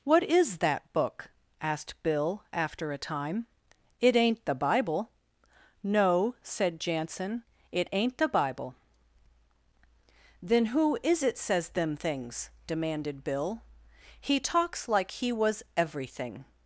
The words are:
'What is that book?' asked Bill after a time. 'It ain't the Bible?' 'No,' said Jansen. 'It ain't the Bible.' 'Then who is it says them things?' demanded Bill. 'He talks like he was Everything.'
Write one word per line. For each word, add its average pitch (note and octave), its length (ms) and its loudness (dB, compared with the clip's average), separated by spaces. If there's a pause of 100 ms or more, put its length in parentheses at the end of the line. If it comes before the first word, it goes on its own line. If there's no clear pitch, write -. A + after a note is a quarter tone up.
'What E4 200 6
is C#4+ 340 2
that - 360 0
book?' - 380 -2 (300)
asked D#3 400 -4
Bill D#3+ 500 -2
after D#3+ 400 -4
a C#3+ 60 -6
time. D#3 480 -4 (540)
'It A#3+ 160 4
ain't A#3 300 2
the C#3 100 0
Bible?' E3+ 560 0 (720)
'No,' G3+ 580 2
said F3 380 -2
Jansen. F#3 640 -4 (280)
'It F3 200 -2
ain't A3+ 260 -2
the D#4 100 2
Bible.' C3+ 480 -2 (1700)
'Then A3+ 260 4
who D4 360 2
is E4 200 2
it B3+ 140 0
says F3+ 320 0
them D#3+ 260 0
things?' C#3 560 -6 (180)
demanded D3+ 560 -4
Bill. D#3 400 -2 (560)
'He C#4 200 0
talks - 480 0
like G3+ 240 2
he B3 200 -2
was G#3+ 320 0 (120)
Everything.' C3+ 720 -4 (200)